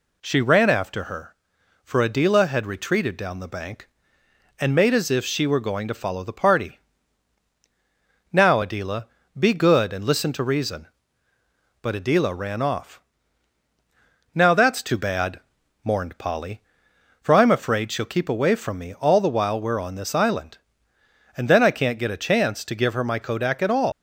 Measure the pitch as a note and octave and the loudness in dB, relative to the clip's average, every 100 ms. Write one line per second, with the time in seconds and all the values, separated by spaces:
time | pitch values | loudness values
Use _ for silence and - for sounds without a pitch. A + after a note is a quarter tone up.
0 | _ _ - C#3+ A#2+ F3 A3 A2+ F#2+ G#2 | _ _ -2 0 4 4 4 2 -2 -8
1 | F2 E2+ - _ _ _ _ _ _ B2+ | -8 -12 -12 _ _ _ _ _ _ 0
2 | A#2 B2+ E3+ G#3 F3+ C3 G#2 G2 - G3+ | 0 0 2 2 2 -2 -4 -10 -2 -2
3 | D3+ F#2 F#2+ F#2 F2+ F#2 E2+ A2 - _ | -2 -6 -8 -8 -10 -10 -10 -12 -20 _
4 | _ _ _ _ _ _ C#3+ C#3 G#3+ A#3+ | _ _ _ _ _ _ 0 4 4 2
5 | F3 B2+ - - D3 C#3+ A2 G2 A2 A#2 | 0 -2 -2 -4 0 0 -2 -4 -6 -6
6 | G2 F#2 F#2 - G3 F3+ F2+ - _ _ | -6 -6 -8 0 2 2 -2 -14 _ _
7 | _ _ _ _ _ _ _ _ _ _ | _ _ _ _ _ _ _ _ _ _
8 | _ _ _ F3 F#3+ B2 G2+ G#2+ F#2+ G#2+ | _ _ _ 4 4 4 0 -4 -4 -6
9 | A2+ _ _ C#3 G3 F3+ E3 D3+ G#2 F#2+ | -8 _ _ 0 0 4 4 4 2 -4
10 | G#2 D3 D#3 C3+ B2 C#3+ C3+ D#2+ D#2 _ | -2 0 -2 -4 -2 -2 -4 -8 -16 _
11 | _ _ _ _ _ _ _ _ A#2 G#2 | _ _ _ _ _ _ _ _ -6 -4
12 | G2 E3 A#2+ F2+ G2+ G#2 C#3+ G#2 - - | 0 0 0 -4 -6 -4 -4 -4 -8 -20
13 | _ _ _ _ _ _ _ _ _ _ | _ _ _ _ _ _ _ _ _ _
14 | _ _ _ D#3+ F3 F3 B3+ - - A2+ | _ _ _ 4 4 6 4 2 -4 -2
15 | G2 F#2 F#2 F2+ _ _ _ _ G#2 G#2 | 0 0 -2 -4 _ _ _ _ -2 -2
16 | F2+ - F#2 E2 F2 G#2+ _ _ _ _ | -4 -8 -6 -6 -8 -14 _ _ _ _
17 | _ _ - E3 A#3+ F#3 - A2 A2+ - | _ _ 4 6 6 2 2 -2 -2 -6
18 | A2 F3+ F3 A2+ D3 A3 - F#2 F2 F#2 | -2 -4 -2 -2 0 0 -4 -8 -10 -2
19 | C#3+ G3 G3 A2+ G#2 A2 A2 A2+ F2+ F#2+ | 2 2 2 0 0 -2 -4 -4 -6 -8
20 | G2 D3+ A3 C#3 D#2 - _ _ _ _ | -6 -2 0 -2 -8 -20 _ _ _ _
21 | _ _ _ - B2 F#3+ A#3+ - C3 A#2 | _ _ _ -8 4 6 4 2 -4 -2
22 | A#2 G2 - A3+ D3+ G#2+ - A2 B2 A#2 | -6 -6 -2 0 0 -4 -10 -2 0 0
23 | A#2+ A2+ - A2+ B2 C3 F#3+ B3 A3+ - | -4 -4 -4 -4 -4 -2 -2 0 -2 -4